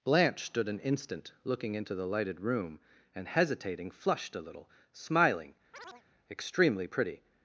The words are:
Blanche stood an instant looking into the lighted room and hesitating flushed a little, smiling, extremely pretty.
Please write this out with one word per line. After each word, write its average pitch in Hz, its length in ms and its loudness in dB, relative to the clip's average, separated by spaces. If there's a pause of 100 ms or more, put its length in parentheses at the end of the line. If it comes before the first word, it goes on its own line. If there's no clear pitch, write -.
Blanche 147 400 4
stood 113 240 -2
an 104 120 -2
instant 135 520 -4 (120)
looking 120 320 -2
into 104 180 -4
the 92 140 -2
lighted 95 320 -2
room 92 400 -2 (340)
and 90 140 -8
hesitating 101 640 0
flushed - 440 -2
a 90 60 -4
little, 80 280 -14 (220)
smiling, 113 640 2 (760)
extremely 104 580 2
pretty. 90 360 -2 (240)